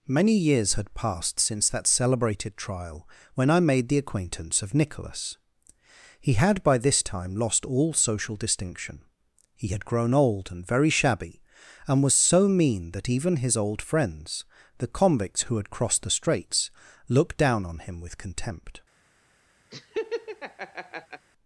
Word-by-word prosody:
Many 180 Hz, +12 st, +3 dB
years 140 Hz, -, +3 dB
had 100 Hz, -2 st, -9 dB
passed 90 Hz, -8 st, -4 dB
since 105 Hz, -2 st, +3 dB
that -, -, -7 dB
celebrated 120 Hz, -4 st, +1 dB
trial 90 Hz, -6 st, -11 dB, 0.3 s
when 130 Hz, +2 st, +1 dB
I 170 Hz, +2 st, +5 dB
made 130 Hz, -8 st, +2 dB
the 145 Hz, -, +2 dB
acquaintance 90 Hz, -, -3 dB
of 105 Hz, -, -11 dB
Nicholas. 155 Hz, +1 st, -3 dB, 0.9 s
He 140 Hz, -, +1 dB
had 190 Hz, -, +2 dB
by 140 Hz, -4 st, +5 dB
this 140 Hz, +3 st, +4 dB
time 90 Hz, -2 st, -9 dB
lost 115 Hz, -2 st, +1 dB
all 140 Hz, +4 st, 0 dB
social 110 Hz, -4 st, +1 dB
distinction. 100 Hz, -5 st, -4 dB, 0.5 s
He -, -, -8 dB
had 105 Hz, -1 st, -6 dB
grown 120 Hz, 0 st, -1 dB
old 110 Hz, -10 st, +2 dB
and 90 Hz, 0 st, -13 dB
very 140 Hz, +9 st, +2 dB
shabby, 105 Hz, -, 0 dB, 0.4 s
and 135 Hz, 0 st, +2 dB
was 135 Hz, -3 st, +5 dB
so 185 Hz, +4 st, +7 dB
mean 130 Hz, -, +1 dB
that 100 Hz, +5 st, -8 dB
even 155 Hz, +9 st, 0 dB
his 125 Hz, -4 st, +1 dB
old 105 Hz, 0 st, -3 dB
friends, 90 Hz, -, -4 dB, 0.3 s
the 120 Hz, -, -5 dB
convicts 135 Hz, -, +1 dB
who 115 Hz, -, -4 dB
had 100 Hz, -, -8 dB
crossed -, -, 0 dB
the -, -, -8 dB
straits, -, -, 0 dB, 0.4 s
looked 145 Hz, +7 st, +2 dB
down 120 Hz, -, +1 dB
on 85 Hz, -2 st, -12 dB
him 90 Hz, -1 st, -14 dB
with 85 Hz, +2 st, -15 dB
contempt. 85 Hz, -8 st, -12 dB
120 Hz, 150 wpm, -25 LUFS, 95-140 Hz, 0.9 s, so